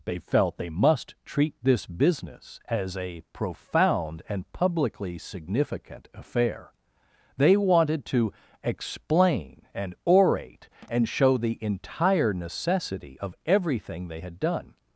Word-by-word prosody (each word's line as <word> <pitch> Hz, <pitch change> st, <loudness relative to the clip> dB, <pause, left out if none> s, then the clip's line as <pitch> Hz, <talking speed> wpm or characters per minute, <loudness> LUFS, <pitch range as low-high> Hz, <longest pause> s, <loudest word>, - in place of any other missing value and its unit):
They -, -, -4 dB
felt -, -, +1 dB
they 85 Hz, -, -5 dB
must 110 Hz, -, +2 dB
treat 145 Hz, +1 st, 0 dB
this 130 Hz, -3 st, +3 dB
business 140 Hz, -, -1 dB
as 95 Hz, -5 st, -2 dB
a 90 Hz, -3 st, -6 dB
profound 80 Hz, 0 st, 0 dB
and 100 Hz, -2 st, -6 dB
publicly 150 Hz, -, -1 dB
significant 95 Hz, -, -5 dB
affair. 120 Hz, -2 st, -2 dB, 0.6 s
They 150 Hz, +9 st, +7 dB
wanted 165 Hz, -6 st, +3 dB
to 115 Hz, -5 st, +1 dB, 0.3 s
explain 155 Hz, -, 0 dB
and 95 Hz, -2 st, -5 dB
orate 185 Hz, +2 st, +4 dB, 0.2 s
and 120 Hz, -1 st, +2 dB
show 130 Hz, -1 st, +4 dB
the 115 Hz, -1 st, -2 dB
entire 110 Hz, -, +1 dB
necessity 90 Hz, -, -3 dB
of 100 Hz, -3 st, -6 dB
everything 145 Hz, -, 0 dB
they 80 Hz, -1 st, -9 dB
had 90 Hz, 0 st, -11 dB
done. -, -, -2 dB
115 Hz, 120 wpm, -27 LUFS, -, 0.6 s, They